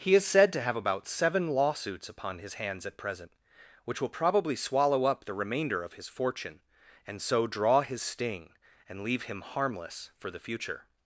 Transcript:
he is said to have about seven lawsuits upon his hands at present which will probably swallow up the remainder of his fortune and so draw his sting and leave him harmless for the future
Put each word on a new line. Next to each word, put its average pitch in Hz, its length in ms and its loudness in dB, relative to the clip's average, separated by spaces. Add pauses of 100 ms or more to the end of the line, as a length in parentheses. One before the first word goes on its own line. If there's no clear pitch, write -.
he 190 140 6
is 190 100 6
said 196 280 8
to 147 80 -2
have 120 140 0
about 98 320 -2
seven 170 440 0
lawsuits 135 580 0
upon 92 300 -8
his 95 160 -10
hands 98 320 -6
at 95 100 -10
present 87 360 -8 (520)
which - 160 -4
will 127 80 -2
probably 165 460 2
swallow 139 500 4
up 135 200 0
the 104 80 -6
remainder 104 500 -2
of 87 100 -10
his - 140 -14
fortune 120 540 -4 (440)
and 104 160 -10
so 117 240 2
draw 110 360 4
his 131 200 -6
sting 98 520 -6 (360)
and 98 140 -10
leave 117 260 -4
him 101 120 -6
harmless 113 760 -6
for 95 140 -8
the 87 80 -12
future 110 480 -8 (180)